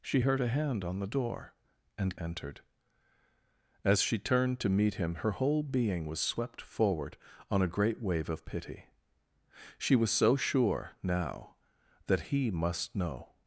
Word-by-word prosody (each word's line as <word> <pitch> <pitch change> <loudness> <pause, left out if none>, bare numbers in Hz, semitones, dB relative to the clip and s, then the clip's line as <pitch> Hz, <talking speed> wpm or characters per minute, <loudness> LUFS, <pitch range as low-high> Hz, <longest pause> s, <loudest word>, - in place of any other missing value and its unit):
She 135 - +1
heard 135 +2 +3
a 125 - +1
hand 130 -5 0
on 90 +3 -3
the 100 - -3
door 120 0 -3 0.4
and 95 -2 -1
Entered. 85 -5 -7 1.2
As 100 0 +5
she 115 - +2
turned 125 +3 +2
to 100 - +1
meet 105 +2 +3
him 85 -3 -2
her 110 +6 -1
whole 145 +7 +1
being 115 - 0
was 80 +1 -5
swept 120 +1 -2
forward 95 -10 -1 0.3
on 100 - +3
a 95 - +3
great 105 +6 0
wave 85 -7 -1
of 80 - -4
pity: - - -9 0.9
she 135 - +4
was 115 -3 +3
so 115 +4 +6
sure, 130 -3 +1
now, 90 -5 -3 0.5
that - - +1
he 140 -5 +1
must 85 -1 -2
know. 85 - -4
100 Hz, 160 wpm, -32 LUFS, 85-125 Hz, 1.2 s, so